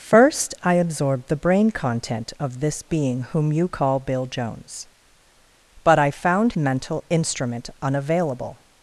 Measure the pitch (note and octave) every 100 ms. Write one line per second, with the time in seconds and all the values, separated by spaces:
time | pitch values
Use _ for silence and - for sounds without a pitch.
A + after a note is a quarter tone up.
0 | - A3 C4+ - - - F3+ F3 E3+ D3+
1 | C#3 C3+ - D3 E3+ F#3+ A3 - C3+ A#2
2 | - A2+ A#2 - C#3+ B2+ D3+ - - D#3+
3 | C#3 B2 B2 D#3+ D3+ D3+ F3+ - C#3 C3+
4 | C3 C3 B2+ C3 A#2 - - - - _
5 | _ _ _ _ _ _ _ - E3+ D3+
6 | C#3+ - F3+ F3 A#3 F3+ C#3+ C3 - D#3
7 | - E3 D#3+ - B2+ A#2+ - - C#3 C#3
8 | C#3 E3+ D#3+ B2 A2 - _ _